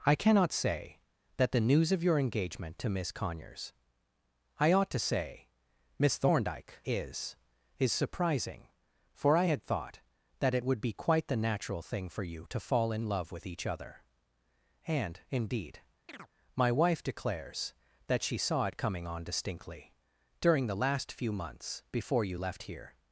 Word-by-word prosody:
I 145 +1 +7
cannot 200 -1 +6
say - - -2 0.4
that 130 -1 +3
the 125 - +4
news 150 - +5
of 185 -3 +2
your 170 -3 +5
engagement 95 - -2
to 125 - -2
Miss 95 -3 -2
Conyers 85 -5 -6 0.8
I 155 +3 +6
ought 195 +1 +5
to 130 - 0
say - - -2 0.5
Miss - - +4
Thorndyke - - +1
is - - -3 0.4
is 130 -3 +3
surprising, 165 -7 -1 0.4
for 145 +2 +4
I 175 - +5
had 155 -5 +2
thought - - -4 0.4
that 130 -1 +3
it 125 -1 +1
would 130 -3 +1
be 115 -1 -2
quite 160 - +2
the 135 - 0
natural 110 -6 -1
thing 95 +1 -5
for 100 - -5
you 85 -2 -9
to - - -3
fall 115 -3 +1
in 110 0 -2
love 95 -5 -2
with 85 +3 -10
each 90 -2 -6
other, - - -6 0.9
and, 110 - -1
indeed, 120 -5 -3 0.7
my 125 -1 +4
wife 160 +6 +4
declares - - -4 0.3
that - - +1
she - - 0
saw - - +2
it - - -4
coming 85 -2 -3
on 85 0 -6
distinctly - - -6 0.4
during 150 -8 +5
the 100 0 -3
last 135 0 +1
few 115 -4 -3
months 100 - -6
before 115 - +1
you 90 -3 -4
left 90 0 -5
here. - - -12
120 Hz, 165 wpm, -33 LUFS, 95-145 Hz, 0.9 s, I